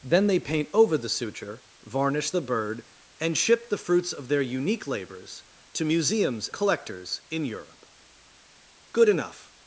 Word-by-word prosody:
Then 175 +9 +4
they 190 -3 +4
paint 150 -1 -2
over 220 -7 +6
the 115 -5 -7
suture, 110 -1 -5 0.2
varnish 140 +6 0
the 180 -1 -1
bird, 115 -3 -3 0.4
and 165 0 0
ship 235 +1 +3
the 205 - 0
fruits 175 -1 +1
of 135 -3 -11
their 145 0 +2
unique 135 - -2
labors 95 -8 -8 0.3
to 160 - -1
museums 160 - +1
collectors 90 - -2
in 160 -1 -3
Europe." - - -10 1.1
"Good 465 - +6
enough!" 420 - 0
150 Hz, 150 wpm, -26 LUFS, 125-180 Hz, 1.1 s, over